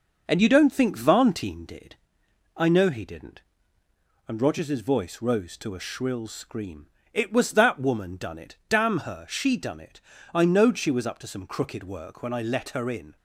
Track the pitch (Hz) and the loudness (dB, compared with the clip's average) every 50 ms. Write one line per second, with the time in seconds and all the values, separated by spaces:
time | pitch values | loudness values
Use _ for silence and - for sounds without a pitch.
0 | _ _ _ _ _ - 151 175 214 226 254 294 311 269 - - 262 208 180 110 | _ _ _ _ _ 0 2 4 6 6 8 8 6 6 6 4 2 2 2 2
1 | 113 - 175 247 262 233 170 - - 98 85 85 82 - 80 73 - - - _ | 4 6 6 8 6 4 2 0 -6 -8 -8 -10 -14 -14 -16 -18 -18 -20 -20 _
2 | _ _ _ _ _ _ _ _ _ _ _ - 165 165 170 180 196 185 135 113 | _ _ _ _ _ _ _ _ _ _ _ 0 2 4 6 6 4 4 0 -4
3 | 95 - 85 76 - - - - _ _ _ _ _ _ _ _ _ _ _ _ | -10 -12 -12 -14 -14 -16 -18 -20 _ _ _ _ _ _ _ _ _ _ _ _
4 | _ _ _ _ _ - 117 107 123 147 160 185 165 135 147 117 101 117 139 117 | _ _ _ _ _ -10 -4 0 2 2 2 0 -4 -4 -4 -4 -2 0 0 0
5 | 92 87 - - 113 120 120 107 87 85 - - - 113 95 87 - - - - | -2 -6 -10 -6 -2 -2 -2 -2 -2 -8 -16 -12 -10 -10 -10 -10 -10 -12 -8 -6
6 | 123 131 127 120 110 107 - - - _ - 113 107 95 80 73 73 _ _ _ | -4 -4 -4 -6 -8 -12 -14 -16 -18 _ -10 -8 -8 -8 -12 -16 -20 _ _ _
7 | _ _ - 196 233 196 208 247 - - - 214 226 247 - 151 131 135 123 107 | _ _ -4 -4 -4 0 0 0 0 2 4 4 4 4 2 0 -2 0 0 0
8 | 95 87 92 92 - 87 80 80 76 - - _ _ _ 220 214 220 226 214 151 | -4 -8 -10 -8 -8 -10 -10 -12 -16 -18 -20 _ _ _ 0 2 2 0 -2 -2
9 | - 127 95 82 82 - - - - - 254 196 - 120 87 78 80 - _ - | -4 -6 -12 -12 -12 -10 -10 -4 -2 -2 -2 -2 -6 -10 -10 -10 -16 -20 _ -20
10 | _ _ - - - - - 170 170 175 180 196 220 247 196 - - 165 131 123 | _ _ -20 -20 -20 -4 0 2 4 4 6 6 6 4 4 0 -2 0 0 0
11 | 107 117 - _ - - - 101 90 - - - 139 - - 104 90 90 98 82 | -2 -4 -8 _ -16 -14 -12 -12 -12 -10 -6 -6 -6 -6 -6 -12 -10 -10 -12 -12
12 | 80 - - - - 120 120 120 113 113 127 123 - - - 135 117 127 123 98 | -12 -14 -14 -10 -8 -6 -6 -4 -4 -2 -4 -4 -6 -6 -6 -6 -4 -4 -6 -8
13 | 76 76 - _ | -10 -16 -20 _